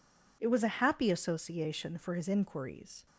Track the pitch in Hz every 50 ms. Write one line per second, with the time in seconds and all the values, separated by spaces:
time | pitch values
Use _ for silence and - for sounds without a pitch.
0 | _ _ _ _ _ - _ _ - 233 240 233 220 214 - - 247 269 311 -
1 | 262 214 175 - - - 165 160 - - 170 170 156 156 156 - - 160 165 165
2 | - - 175 175 156 185 196 208 190 - - 156 131 123 71 - - - - -
3 | - _ _